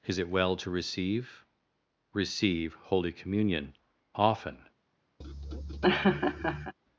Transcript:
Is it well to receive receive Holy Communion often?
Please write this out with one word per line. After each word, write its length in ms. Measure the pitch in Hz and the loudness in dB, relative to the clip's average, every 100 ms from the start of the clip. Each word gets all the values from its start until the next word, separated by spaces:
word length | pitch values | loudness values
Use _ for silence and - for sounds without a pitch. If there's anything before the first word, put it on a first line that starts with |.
| - | -2
Is 100 | 92 | -2
it 120 | 87 | 0
well 260 | 92 92 | 2 2
to 160 | 90 92 | 2 0
receive 720 | 90 82 - 92 110 127 - _ _ _ _ _ _ _ | -2 -2 -2 -2 -2 -4 -18 _ _ _ _ _ _ _
receive 640 | 104 87 - 107 85 80 - - | -2 -2 2 2 2 -2 -8 0
Holy 220 | 95 85 | 2 2
Communion 640 | - 90 101 107 82 71 - _ _ _ | -4 -2 2 2 0 -4 -14 _ _ _
often? 500 | - 104 110 - 67 - _ _ _ _ _ - - - - - - 180 - 196 156 - - 160 151 - - _ | 2 2 2 -6 -12 -20 _ _ _ _ _ -14 -12 -10 -10 -10 0 2 4 2 2 -2 -2 -6 -6 -10 -14 _